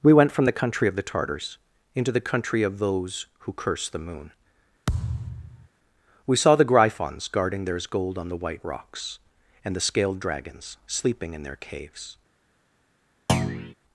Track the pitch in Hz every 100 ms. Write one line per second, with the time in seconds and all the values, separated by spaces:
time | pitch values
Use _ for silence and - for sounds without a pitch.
0 | 151 151 147 - 127 - 123 - 107 92
1 | - 82 78 73 - - _ _ _ 131
2 | 123 107 - 123 - 113 101 101 104 95
3 | 92 - - _ - - - 80 - 82
4 | 82 78 73 _ _ _ _ _ - -
5 | - - - - - - - _ _ _
6 | _ _ - 123 160 147 135 123 110 -
7 | 76 73 - 104 92 98 92 87 - 104
8 | 92 92 87 87 85 80 87 65 - -
9 | - - _ _ _ _ 104 90 - -
10 | 98 95 95 71 67 - - - - -
11 | 131 117 82 80 71 71 - 71 73 -
12 | - - _ _ _ _ _ _ _ _
13 | _ _ - - 50 - 50 - _